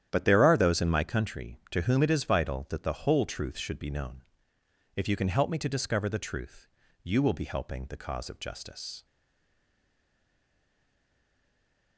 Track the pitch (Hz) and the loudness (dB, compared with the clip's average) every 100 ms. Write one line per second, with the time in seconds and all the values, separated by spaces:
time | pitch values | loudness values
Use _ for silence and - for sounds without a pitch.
0 | _ 92 104 101 147 147 90 87 85 80 | _ 0 6 8 8 8 6 4 2 2
1 | 76 110 110 - 58 60 _ 90 85 131 | 2 -2 -2 -6 -12 -14 _ -2 2 2
2 | 147 156 - 95 78 67 67 80 80 76 | 2 2 2 2 2 -4 -6 -4 -4 -2
3 | - 151 107 - 65 - - 78 73 71 | 2 2 0 -4 -6 -6 -8 -8 -6 -6
4 | 65 64 - _ _ _ _ _ _ - | -6 -12 -20 _ _ _ _ _ _ -6
5 | 98 101 95 92 147 160 147 139 - 107 | -2 0 0 0 0 -2 -4 -4 -2 -2
6 | 101 104 - 67 62 - _ _ _ _ | -2 -4 -6 -8 -10 -16 _ _ _ _
7 | 87 110 139 87 80 69 - 65 65 69 | -2 2 2 0 -4 -6 -6 -10 -10 -10
8 | - 64 - - - - - - - - | -8 -8 -8 -12 -12 -12 -14 -14 -14 -14
9 | _ _ _ _ _ _ _ _ _ _ | _ _ _ _ _ _ _ _ _ _
10 | _ _ _ _ _ _ _ _ _ _ | _ _ _ _ _ _ _ _ _ _
11 | _ _ _ _ _ _ _ _ _ | _ _ _ _ _ _ _ _ _